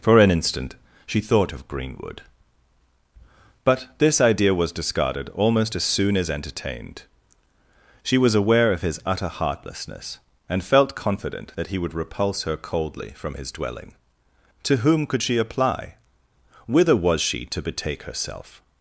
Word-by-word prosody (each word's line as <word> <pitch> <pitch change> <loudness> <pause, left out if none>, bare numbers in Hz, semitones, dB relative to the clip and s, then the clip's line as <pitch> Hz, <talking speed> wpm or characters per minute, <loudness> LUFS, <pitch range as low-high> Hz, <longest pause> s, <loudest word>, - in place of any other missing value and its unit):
For 115 0 +7
an 105 -3 +9
instant 65 -6 -1 0.3
she 110 - 0
thought 105 -3 +2
of - - -14
Greenwood; 65 -2 -10 1.4
but 130 0 +2
this 155 0 +5
idea 105 -3 +5
was 85 -4 0
discarded - - -2
almost 110 +2 +1
as 90 - -1
soon 100 +3 +2
as 90 -2 0
entertained. 75 -2 -8 1.0
She 130 - +2
was 125 -3 +5
aware 115 +2 +5
of 85 - -5
his 80 -3 -3
utter 95 0 -2
heartlessness, - - -7 0.3
and 90 +1 -2
felt 135 +7 +5
confident 100 -2 -5
that - - -5
he 95 -1 -4
would 85 -2 -5
repulse 100 +4 -3
her 80 -1 -3
coldly 80 -1 -6
from 75 -3 -8
his 65 -2 -8
dwelling. - - -9 0.7
To 140 -1 +3
whom 155 +5 +3
could 130 -4 -2
she 120 0 +1
apply? 125 +3 -1 0.7
whither - - +5
was - - +2
she - - -1
to - - -5
betake - - -5
herself? - - -8
100 Hz, 150 wpm, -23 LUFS, 85-115 Hz, 1.4 s, an